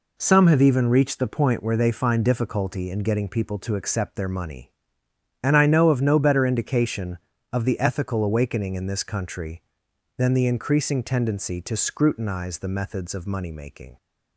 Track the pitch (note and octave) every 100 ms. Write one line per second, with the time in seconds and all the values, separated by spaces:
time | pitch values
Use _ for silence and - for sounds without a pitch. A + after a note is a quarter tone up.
0 | _ _ - F#3+ F3+ C#3+ C#3 B2+ A#2+ B2+
1 | C3 - B2 - C#3 A#2 A2 A2+ A#2 A2+
2 | B2 A#2 A2+ B2 A#2 G#2 G2 F#2+ F2+ G2
3 | G2+ G#2 G2+ A#2 G#2+ G#2 - G2+ - A#2
4 | G#2 - F#2+ F#2 E2+ C2 - _ _ _
5 | _ _ _ _ C3 D3 D3 D#3 E3 C3
6 | C#3 D3+ C#3+ C3+ B2+ B2 - B2 A#2+ -
7 | F2+ F2 _ _ _ B2 A#2 - C#3 -
8 | C3 A2+ G#2 A2 B2 A2 F#2+ F#2 F#2+ G2
9 | - G#2 F#2 - D#2+ E2 _ _ _ _
10 | _ - B2+ C3 B2+ A#2+ - D3 - C3+
11 | - B2+ A2+ G2+ - F2+ - A2 - -
12 | D3+ - G#2+ F#2 F2+ F2+ F#2+ G2 G2 G2
13 | F2 F#2+ F2+ G2 F2 D2+ D2 - B1+ B1+
14 | _ _ _